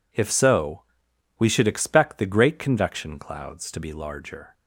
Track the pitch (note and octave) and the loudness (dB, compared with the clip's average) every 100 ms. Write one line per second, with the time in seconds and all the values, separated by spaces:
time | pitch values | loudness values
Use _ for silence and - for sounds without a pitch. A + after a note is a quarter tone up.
0 | _ - G#2 - C3+ G#2 D2 D#2 _ _ | _ -2 0 4 4 4 0 -10 _ _
1 | _ _ _ _ A2+ - G#2+ - - D#3 | _ _ _ _ 2 4 2 0 2 2
2 | D3 - G2+ G2+ C3 D#3+ C#3+ A2+ F2+ - | 2 -4 -2 4 2 2 -4 0 -2 -4
3 | D#2 D2 - - C#2 C#2 - E2 D#2+ D#2 | -12 -14 -12 -12 -12 -12 -12 -10 -10 -10
4 | D2 D2 - D#2+ D#2 _ | -10 -10 -12 -16 -18 _